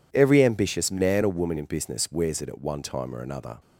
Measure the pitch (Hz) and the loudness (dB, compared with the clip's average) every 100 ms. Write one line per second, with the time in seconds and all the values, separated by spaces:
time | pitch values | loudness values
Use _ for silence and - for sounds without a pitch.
0 | _ - 139 143 131 107 98 - - 95 | _ 2 6 6 6 4 0 0 -4 0
1 | 92 101 107 87 85 76 73 78 - 60 | 2 2 0 0 -2 -2 -4 -6 -6 -6
2 | - 78 82 76 71 55 71 73 69 67 | -4 -2 -2 -2 -8 -8 -8 -6 -6 -8
3 | 64 62 64 67 60 58 _ | -8 -8 -8 -10 -12 -16 _